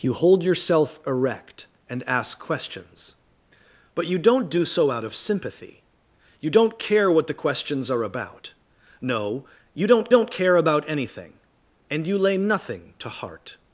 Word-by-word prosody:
You 130 - -1
hold 180 +6 +4
yourself 170 -4 +2
erect, 130 -6 -4 0.2
and 125 +1 -7
ask 125 -3 -1
questions, - - -8 0.8
but 170 0 -3
you 180 +1 -1
don't 235 +7 +3
do 175 0 +1
so 140 - +2
out 115 -2 -5
of 110 -1 -9
sympathy, 200 - -5 0.6
you 155 - -4
don't 225 +4 +4
care 210 -3 +3
what 160 -2 +3
the 150 - -3
questions 135 -2 -3
are 120 -2 0
about 105 - -9 0.5
no, 125 +1 -4 0.3
you 190 +7 -2
don't 235 -1 +4
don't 240 -1 +5
care 185 -4 +3
about 155 -3 +2
anything, 145 -5 -6 0.6
and 155 +3 -3
you 200 +2 0
lay 195 0 +2
nothing 195 - -3
to - - -9
heart. - - -14
160 Hz, 155 wpm, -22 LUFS, 130-195 Hz, 0.8 s, don't